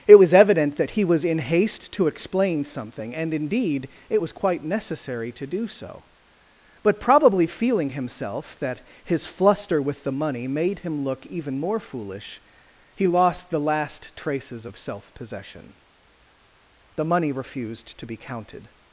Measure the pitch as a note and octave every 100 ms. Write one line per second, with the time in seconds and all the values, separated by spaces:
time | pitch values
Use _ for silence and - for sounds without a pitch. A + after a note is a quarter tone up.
0 | - G#3 F3+ F3+ G#3 E3+ D3 C#3+ D3 G#3+
1 | F3+ E3 E3+ D#3+ B2+ E3+ G#3+ - - -
2 | E3 - - F#3 G3 D#3+ C#3+ - G#2+ -
3 | A2 B2 D#3+ D#3 D3+ A3+ G#3 C#3 C3 -
4 | - G#3+ E3 - G3 F3 D3 G#3+ - D#3
5 | - A#2+ A#2 - C#3 F3+ A3+ - - -
6 | _ _ _ _ _ _ _ _ G#3+ G#3
7 | - C#4+ C#4+ F#3+ E3 - A#3+ A3 C#3 C#3
8 | B2 - A2 A2 - - C3+ B2 - -
9 | - D#3+ - - G3 G3+ - D#3+ C#3 C#3
10 | - C3+ D#3 B2 C3 C#3+ F3 G3 F3 D3+
11 | C3+ C3 - F3+ C#3+ C3+ E3+ A3 - B2+
12 | G2+ G2 - - _ _ _ _ _ -
13 | F#3+ F3 F3+ - - D#3+ D3+ D3+ D3 -
14 | - - E3 C#3 - A#2+ G#2+ F#2+ - G2+
15 | - - A2+ G2+ - - - - _ _
16 | _ _ _ _ _ _ _ _ _ -
17 | D#3 F3 D#3 C3 B2+ C3+ A2 A2+ - -
18 | A#2 A2+ - A#2+ G2+ - A#2+ _ _